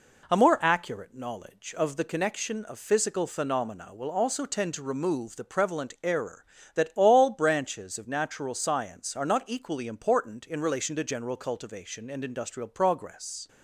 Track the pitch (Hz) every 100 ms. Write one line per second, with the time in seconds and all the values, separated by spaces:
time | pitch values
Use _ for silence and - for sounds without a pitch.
0 | _ _ - 180 277 330 165 170 - 104
1 | 92 127 120 107 87 _ - - 156 143
2 | 160 165 196 - - 220 - - - 214
3 | 214 190 165 - 139 131 113 95 85 104
4 | 135 180 247 - 277 - 185 147 135 135
5 | 175 139 117 - 120 - 196 165 131 -
6 | 175 165 101 - _ - - - 160 -
7 | 202 247 262 214 156 156 127 - 92 -
8 | 110 143 156 - 135 117 - 143 104 87
9 | - 127 143 233 254 240 - 143 117 110
10 | - 240 - 110 - 156 160 135 - 151
11 | 135 127 120 123 - 120 117 104 90 -
12 | 117 139 131 123 110 - 113 - 185 165
13 | 107 - - - - _